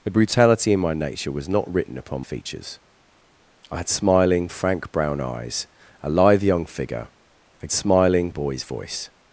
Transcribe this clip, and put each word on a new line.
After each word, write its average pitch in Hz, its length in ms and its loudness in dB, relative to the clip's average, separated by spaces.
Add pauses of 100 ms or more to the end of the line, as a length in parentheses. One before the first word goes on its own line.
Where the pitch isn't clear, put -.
The 104 80 -4
brutality 110 600 4
in 98 60 2
my 85 140 0
nature 76 380 -6
was 71 160 -6
not 95 240 -2
written 85 260 -2
upon 65 260 -10
features. - 580 -12 (920)
I - 80 -6
had 85 100 -6
smiling, 92 600 2
frank 92 440 -4
brown 73 300 -2
eyes, 60 460 -8 (360)
a 71 60 -6
lithe 95 340 6
young 90 220 2
figure, 60 440 -8 (540)
a - 80 -12
smiling 92 600 2
boy's 71 340 -6
voice. - 480 -10 (220)